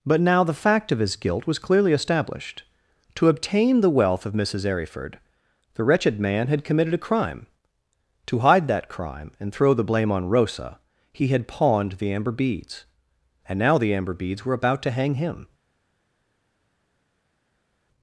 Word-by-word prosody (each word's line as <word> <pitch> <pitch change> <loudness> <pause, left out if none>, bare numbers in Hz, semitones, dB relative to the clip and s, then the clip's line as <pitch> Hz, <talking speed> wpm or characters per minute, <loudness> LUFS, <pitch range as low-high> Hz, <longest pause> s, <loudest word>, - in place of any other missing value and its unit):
But 155 +3 +3
now 180 +1 +5
the 165 -2 -2
fact 215 +7 +1
of - - +1
his 105 -2 -1
guilt 100 - -4
was 160 -2 -2
clearly 190 -2 +3
established. 150 +1 -3 0.5
To 165 - +3
obtain 210 - +3
the 190 - +5
wealth 95 - +2
of 105 - -7
Missus 100 -1 -3
Arryford 90 -5 -6 0.6
the - - -3
wretched 105 - +3
man 105 +3 -1
had 150 +1 -1
committed 160 +1 +1
a 175 - -2
crime; 225 0 -2 0.8
to - - -2
hide 185 -6 +5
that - - -2
crime 75 +3 -11
and 100 0 -8
throw 140 +2 +4
the 115 - 0
blame 110 -1 0
on 95 -2 -2
Rosa 110 +2 -1 0.3
he 140 - -1
had 130 -4 -1
pawned 100 -2 +1
the 100 +1 -5
amber 105 +5 -3
beads; 120 -5 -5 0.6
and 95 - -6
now 140 +9 +4
the 110 -9 +1
amber 95 -2 -4
beads 95 +5 -8
were 130 - 0
about 125 +2 -1
to 140 - -1
hang 135 +3 -2
him. 165 +4 -6
125 Hz, 165 wpm, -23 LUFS, 100-160 Hz, 0.8 s, now